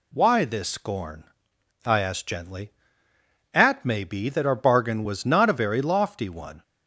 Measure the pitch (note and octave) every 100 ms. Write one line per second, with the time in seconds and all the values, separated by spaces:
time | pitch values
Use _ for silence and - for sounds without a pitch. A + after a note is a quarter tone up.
0 | _ B2+ G#3 A#3+ B2+ A2 F2+ - - G2
1 | D#2+ D#2 - _ _ _ _ _ A#2+ G#2+
2 | F#2+ F#2 - F2 F2 F#2+ G#2 _ _ _
3 | _ _ _ _ _ E3 B3 C4+ B2 G#2+
4 | F#2+ G2+ A#2 D#3 C#3+ A#2+ C3+ B2 A#2 A2
5 | G#2 G2+ B2 E3+ A3+ C3+ G#2 A#2 C#3+ F#3+
6 | G#3 - G2 E2 D#2+ D2+ _ _